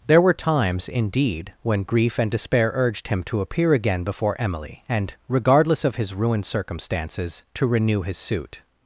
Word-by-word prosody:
There 160 Hz, +2 st, +9 dB
were 180 Hz, 0 st, +6 dB
times, 115 Hz, -, 0 dB
indeed, 110 Hz, -, -1 dB
when 105 Hz, -4 st, 0 dB
grief 115 Hz, +3 st, +1 dB
and 110 Hz, -3 st, +1 dB
despair 115 Hz, 0 st, +2 dB
urged 125 Hz, -5 st, -1 dB
him 95 Hz, -3 st, -1 dB
to 110 Hz, -, -2 dB
appear 165 Hz, -, +1 dB
again 110 Hz, -9 st, +1 dB
before 100 Hz, +2 st, -2 dB
Emily, 85 Hz, -10 st, -6 dB
and, 105 Hz, -6 st, -2 dB
regardless 140 Hz, +6 st, +4 dB
of 135 Hz, -6 st, +1 dB
his 105 Hz, -6 st, -4 dB
ruined 110 Hz, -1 st, 0 dB
circumstances, 80 Hz, +1 st, -4 dB
to 135 Hz, -, 0 dB
renew 110 Hz, -3 st, +1 dB
his 95 Hz, -1 st, -5 dB
suit. -, -, -3 dB
110 Hz, 170 wpm, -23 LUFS, 95-130 Hz, -, There